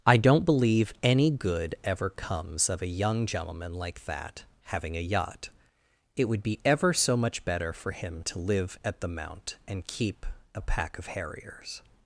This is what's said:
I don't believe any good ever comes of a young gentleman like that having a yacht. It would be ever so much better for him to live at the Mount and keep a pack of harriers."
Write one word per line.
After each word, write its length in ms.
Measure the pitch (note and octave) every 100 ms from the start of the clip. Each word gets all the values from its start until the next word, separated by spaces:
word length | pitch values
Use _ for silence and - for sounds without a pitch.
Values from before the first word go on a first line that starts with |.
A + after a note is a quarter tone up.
I 140 | - B2
don't 280 | B2 D#3
believe 500 | E3+ C#3+ A#2+ A2+ A2 -
any 260 | B2 B2+ D#3
good 460 | C#3+ G2 E2+ E2 D#2+
ever 260 | G2+ F#2 F#2+
comes 640 | - - E2+ E2+ E2 -
of 100 | F2+
a 60 | F2+
young 400 | F2 G#2 A2+ A2
gentleman 480 | E2+ E2 E2+ E2+
like 300 | F2 F2+ -
that 400 | - D2 - - - _
having 340 | - F2 E2 E2
a 40 |
yacht. 480 | F2 G2 E2 - - _ _ _ _ _ _
It 100 | -
would 160 | A#2+ A2
be 180 | A2 A2
ever 260 | C#3+ D3 F3+
so 240 | E3+ -
much 300 | B2 A#2 -
better 260 | - F2 E2
for 200 | - F#2+
him 320 | - F2+ E2
to 160 | E2 F#2
live 400 | F2 G2+ F#2+ -
at 180 | G#2+ -
the 60 | F2
Mount 500 | E2 D#2 E2+ - - -
and 180 | G2
keep 400 | - - G#2+ - - - _
a 60 | -
pack 360 | - - D#2+ -
of 100 | -
harriers." 760 | G2 D#2+ - - - - - _ _